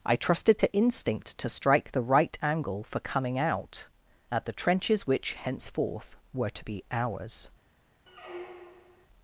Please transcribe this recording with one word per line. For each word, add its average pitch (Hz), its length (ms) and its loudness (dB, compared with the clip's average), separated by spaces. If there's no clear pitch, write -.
I 120 100 4
trusted - 440 4
to - 140 2
instinct 202 640 0
to - 100 -2
strike - 420 2
the 135 100 0
right 131 400 2
angle 147 480 -2
for - 100 -4
coming 127 380 -2
out 131 500 -2
at 120 140 -2
the 113 60 -4
trenches 190 560 0
which - 260 0
henceforth - 840 -4
were 120 160 0
to - 140 -8
be 104 280 -8
ours. 113 580 -4